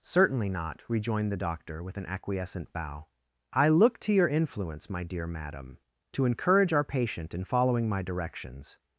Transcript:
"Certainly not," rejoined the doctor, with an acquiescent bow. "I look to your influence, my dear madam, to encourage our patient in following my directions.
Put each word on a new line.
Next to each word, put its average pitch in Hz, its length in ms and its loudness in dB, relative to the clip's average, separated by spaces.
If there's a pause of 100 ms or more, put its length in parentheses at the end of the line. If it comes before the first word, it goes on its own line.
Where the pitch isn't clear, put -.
"Certainly 131 480 2
not," 82 400 -4
rejoined 107 420 0
the 101 60 -2
doctor, 82 440 -4
with 90 140 -8
an 98 100 -6
acquiescent 92 680 -6
bow. 76 320 -8 (480)
"I 143 160 4
look 185 320 6
to 214 120 0
your 185 140 6
influence, 101 640 -2
my 90 140 -4
dear 85 240 -4
madam, 71 500 -8 (340)
to 135 140 0
encourage 180 480 2
our 147 100 2
patient 117 500 -2
in 90 120 -4
following 123 440 2
my 98 140 0
directions. 85 760 -8 (180)